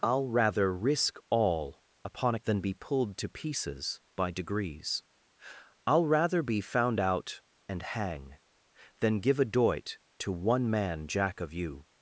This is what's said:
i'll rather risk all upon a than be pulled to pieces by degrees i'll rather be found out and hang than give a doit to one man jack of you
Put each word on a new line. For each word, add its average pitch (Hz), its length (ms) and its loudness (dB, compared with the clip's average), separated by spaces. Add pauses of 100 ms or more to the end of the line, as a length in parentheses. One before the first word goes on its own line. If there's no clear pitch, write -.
i'll 131 240 2
rather 107 460 4
risk 120 460 0 (100)
all 87 540 0 (200)
upon - 300 -2
a 113 120 -4
than 104 160 2
be 95 120 -2
pulled 120 460 -2
to 98 100 -6
pieces - 720 -6 (160)
by 90 140 0
degrees 87 720 -6 (840)
i'll 156 200 4
rather 160 360 2
be 113 180 0
found 120 400 0
out 92 400 0 (280)
and 90 140 -6
hang 76 540 -6 (640)
than 110 200 2
give 131 200 2
a 139 40 4
doit 110 540 2 (220)
to 98 120 -4
one 113 380 2
man 90 380 -2
jack 98 320 -2
of 80 120 -6
you 78 340 -6 (160)